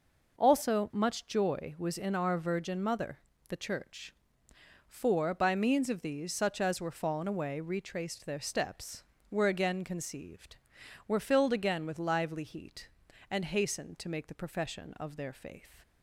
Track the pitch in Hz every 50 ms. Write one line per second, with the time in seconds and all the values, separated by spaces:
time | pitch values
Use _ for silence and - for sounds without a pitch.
0 | _ _ _ _ _ _ _ - - 254 294 269 - 247 220 208 208 - - 202
1 | 214 233 - - - - - 220 202 180 139 - - 156 151 165 175 170 170 -
2 | 190 196 196 180 180 185 180 170 160 175 170 170 165 - 185 185 196 214 233 214
3 | - - 135 - _ _ _ _ _ - 180 - - - 196 151 - _ - -
4 | - - _ _ _ _ _ _ _ - - - - - - - _ _ - -
5 | - 247 196 160 156 165 185 - 185 185 190 196 214 240 269 285 262 254 226 175
6 | - 160 143 143 156 180 - - 214 202 196 - 196 185 180 - 175 165 - -
7 | - 160 156 151 165 202 202 180 151 143 139 156 160 165 185 196 - - - 180
8 | 165 165 - - - - 143 143 - - - - - - - - - - - -
9 | - _ _ _ _ - 202 208 208 202 190 180 190 185 185 190 185 - 180 175
10 | 151 - - 139 - 87 80 - - - - - _ _ _ - - - - -
11 | - - 214 214 - - 269 269 277 262 240 214 190 196 180 165 156 156 156 160
12 | 170 165 165 165 165 156 160 160 151 - - 156 - - _ - - - - _
13 | - - - - - _ 196 196 180 151 170 208 202 - - - 139 - 170 -
14 | - 175 165 156 - - 156 - 180 165 - 175 160 - - - - - - -
15 | 151 151 147 147 143 135 - - - - - - - - - - - _ _ _